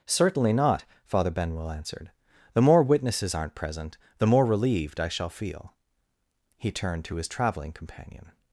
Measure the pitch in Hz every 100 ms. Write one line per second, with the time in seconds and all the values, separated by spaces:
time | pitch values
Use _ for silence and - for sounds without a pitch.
0 | - - 180 147 117 113 143 92 - _
1 | _ 98 90 85 85 82 80 78 78 -
2 | - _ _ _ _ 117 135 170 135 147
3 | 127 - 95 82 78 - 78 80 80 -
4 | _ _ 110 127 123 104 127 101 73 -
5 | 82 - 85 - 101 80 - _ _ _
6 | _ _ _ _ _ _ 110 - 95 85
7 | 82 82 80 - 120 80 73 - 80 -
8 | - - - _ _